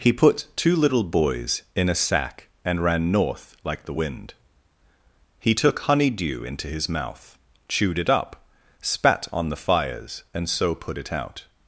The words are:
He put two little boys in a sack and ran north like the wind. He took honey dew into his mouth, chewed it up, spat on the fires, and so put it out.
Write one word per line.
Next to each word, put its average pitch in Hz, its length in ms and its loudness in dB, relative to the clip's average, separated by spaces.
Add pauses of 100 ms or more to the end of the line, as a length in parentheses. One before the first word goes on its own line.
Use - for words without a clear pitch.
He 120 100 6
put - 440 4
two 170 200 2
little 135 280 2
boys 73 580 0 (140)
in 90 120 2
a 90 60 2
sack - 540 -2 (180)
and 87 180 0
ran 85 280 2
north 87 520 0
like 76 220 -6
the 73 80 -8
wind. 76 420 -4 (1080)
He 113 120 4
took - 280 2
honey 143 280 2
dew 76 360 -4
into 69 240 -8
his 78 180 -4
mouth, 73 500 -6 (300)
chewed 90 320 0
it 85 100 0
up, - 320 0 (400)
spat - 520 0
on 85 160 -2
the 73 80 -2
fires, 65 680 -2 (100)
and 87 160 -4
so 87 240 0
put 76 240 -8
it 69 140 -10
out. - 320 -8 (240)